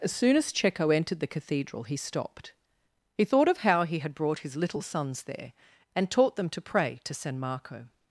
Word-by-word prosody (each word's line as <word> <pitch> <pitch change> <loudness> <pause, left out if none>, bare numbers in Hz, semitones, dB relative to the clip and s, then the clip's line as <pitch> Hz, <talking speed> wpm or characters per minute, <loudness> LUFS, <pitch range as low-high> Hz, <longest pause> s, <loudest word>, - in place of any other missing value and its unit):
As - - -1
soon 255 +2 +5
as 310 -1 +3
Cecco 185 -8 +2
entered 160 +3 +2
the 145 - -2
cathedral 140 -5 -5
he 145 +4 -5
stopped. 140 - -7 0.6
He 210 - +5
thought 275 +7 +5
of 360 0 +4
how 180 -4 +5
he 170 -1 -3
had 155 -1 -7
brought 155 0 -1
his 145 -3 -10
little 175 +3 -2
sons 140 -6 -5
there, - - -11 0.4
and 185 +1 +1
taught 255 +1 +4
them 190 -4 -2
to 180 - -7
pray 170 -7 0
to - - -7
San 135 -2 -6
Marco. 130 -2 -8
160 Hz, 205 wpm, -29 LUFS, 145-195 Hz, 0.6 s, soon